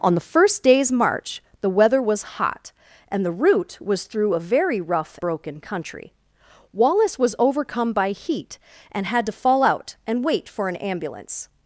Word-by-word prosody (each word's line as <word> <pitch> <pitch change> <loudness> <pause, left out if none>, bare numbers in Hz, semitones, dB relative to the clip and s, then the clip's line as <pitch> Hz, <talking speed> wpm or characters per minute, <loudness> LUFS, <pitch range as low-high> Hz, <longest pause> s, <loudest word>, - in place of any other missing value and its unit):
On 185 -2 +4
the 170 - -3
first 395 +5 +4
day's 260 0 +6
march 245 -2 0 0.2
the 200 - +1
weather 220 +7 +5
was 215 -4 0
hot, - - -5 0.4
and 200 -1 -1
the 175 - -1
route 365 - +2
was 195 -2 -3
through 210 0 -1
a 170 - +1
very 240 - +1
rough 170 -2 -4
broken 160 -3 -6
country. 180 -1 -10 0.6
Wallace 425 -6 +3
was 245 -3 +2
overcome 245 -2 0
by 200 -2 0
heat, 300 - -7 0.3
and 200 -2 -4
had 235 +3 0
to 220 - -3
fall 260 +5 +3
out, - - 0
and 235 +3 -2
wait 320 - -1
for 205 -4 -4
an 180 - -4
ambulance. 175 -7 -7
215 Hz, 175 wpm, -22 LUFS, 185-260 Hz, 0.6 s, day's